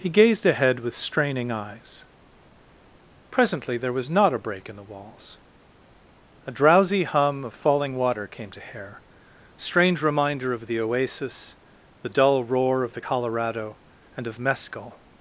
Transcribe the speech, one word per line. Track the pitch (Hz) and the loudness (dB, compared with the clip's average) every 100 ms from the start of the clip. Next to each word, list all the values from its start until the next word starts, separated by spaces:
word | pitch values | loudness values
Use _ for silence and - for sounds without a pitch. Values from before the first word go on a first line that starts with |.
He | 185 | 2
gazed | 180 226 220 185 | 6 6 6 2
ahead | 131 131 123 | 4 2 2
with | 117 | -2
straining | - - - 143 131 120 | -4 -2 0 0 -2 -4
eyes. | 110 104 104 - - - _ _ _ - - - - - - - - _ | -4 -6 -14 -14 -16 -16 _ _ _ -20 -20 -20 -20 -20 -20 -20 -20 _
Presently | - 226 151 - 120 | 2 2 0 -4 -2
there | 127 | -2
was | 127 127 | -2 0
not | 175 196 | 4 4
a | 123 | 2
break | 107 95 95 | -4 -8 -10
in | |
the | 101 | -16
walls. | 101 98 104 120 - - - _ _ _ _ - - _ _ - - | -16 -16 -16 -14 -14 -14 -20 _ _ _ _ -20 -20 _ _ -16 -14
A | |
drowsy | 117 147 180 185 196 | 2 6 6 4 -2
hum | 160 151 143 139 | 0 2 0 -2
of | 127 | -10
falling | - 151 143 143 | -2 0 2 0
water | 127 127 107 | -2 0 -2
came | 101 - 104 | -6 -12 -14
to | - | -14
Hare, | - 113 101 - - - - - - | -16 -14 -16 -18 -20 -20 -20 -20 -20
strange | - - 175 180 165 | -10 -2 2 2 2
reminder | 151 147 143 139 127 | 2 2 0 0 -4
of | 120 | -6
the | 110 113 | -4 -2
oasis, | 110 123 131 - 131 - - - _ - _ _ | 0 0 -2 -4 -6 -6 -10 -14 _ -20 _ _
the | 113 | -4
dull | 131 135 139 | 4 4 4
roar | 117 127 131 131 | 2 0 2 0
of | 120 | -2
the | 110 | -6
Colorado, | - 131 120 113 113 113 107 - - - - | -4 -2 -2 -2 -4 -4 -10 -12 -20 -20 -16
and | - 117 | -10 -10
of | 110 | -4
Mescal. | 127 135 - 110 107 - - _ | -2 -2 -4 -8 -14 -18 -20 _